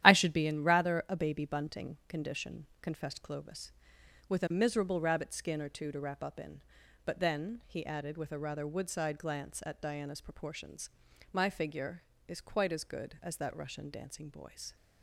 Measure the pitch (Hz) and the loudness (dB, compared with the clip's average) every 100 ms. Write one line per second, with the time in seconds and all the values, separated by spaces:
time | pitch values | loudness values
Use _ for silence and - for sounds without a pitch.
0 | 196 190 175 160 156 151 151 175 175 170 | 12 12 6 4 2 2 6 6 6 0
1 | - 185 156 151 147 147 151 - 131 147 | 0 0 0 0 -2 -2 -4 -6 -8 -10
2 | _ 165 147 143 - - 147 - - 156 | _ -6 -4 -4 -6 -10 -14 -8 -8 -6
3 | 143 - - 143 147 - - - - - | -8 -8 -10 -10 -10 -14 -14 -16 -20 -20
4 | - - - 185 170 175 233 220 185 180 | -20 -20 -2 0 2 4 4 4 2 2
5 | 160 160 165 - - 156 147 - 151 143 | 4 2 0 -6 -2 -2 -4 -6 -6 -4
6 | 143 143 143 - 151 147 - - - - | -6 -6 -8 -8 -12 -14 -20 -20 -20 -8
7 | - 170 175 147 175 233 - 175 - 151 | -6 0 2 2 -4 -8 -6 -6 -4 -4
8 | 143 160 151 147 151 151 147 175 180 - | -4 -6 -6 -4 -4 -4 -2 -2 -2 0
9 | 156 151 160 143 135 - 160 - 151 147 | -2 -2 -4 -4 -6 -8 -8 -6 -6 -4
10 | 143 143 - - 156 151 - - - - | -6 -8 -12 -10 -8 -8 -12 -12 -14 -14
11 | - - - 190 190 - 156 151 135 175 | -20 -20 -4 0 0 0 -4 -2 -6 -8
12 | _ _ - 175 - 214 190 160 - - | _ _ -12 -12 -2 2 2 0 -4 -8
13 | 113 151 175 - 143 - 139 - 147 - | -8 -10 -10 -4 -6 -6 -10 -10 -10 -10
14 | 139 - 151 - 67 - - - _ _ | -12 -12 -12 -12 -16 -12 -14 -14 _ _